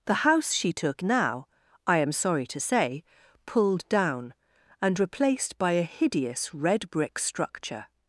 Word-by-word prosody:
The - - +1
house 315 +1 +5
she 180 -4 +1
took 155 +1 -3
now, 190 - +1 0.4
I 175 -3 +5
am 145 -1 +1
sorry 150 -5 0
to 145 - -8
say, 155 - +1 0.4
pulled 195 -7 +1
down, 140 - 0 0.5
and 190 0 +1
replaced 260 - 0
by 180 -2 +2
a 175 -1 +1
hideous 150 - -2
red 185 +7 0
brick 155 -2 -3
structure. - - -4
180 Hz, 150 wpm, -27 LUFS, 150-210 Hz, 0.5 s, house